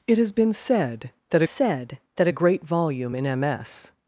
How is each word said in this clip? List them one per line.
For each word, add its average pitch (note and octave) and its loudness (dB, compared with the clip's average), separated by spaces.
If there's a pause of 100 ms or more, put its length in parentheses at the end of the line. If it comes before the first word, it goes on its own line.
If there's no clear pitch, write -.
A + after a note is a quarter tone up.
It A3+ 4
has A3 2
been A3 2
said C#3 -2 (180)
that D#3+ 4
said D#3 -2 (160)
that F3 2
a F3 2
great F3 2
volume C#3+ -2
in C3 -2
M C3 -2
S. - -6 (140)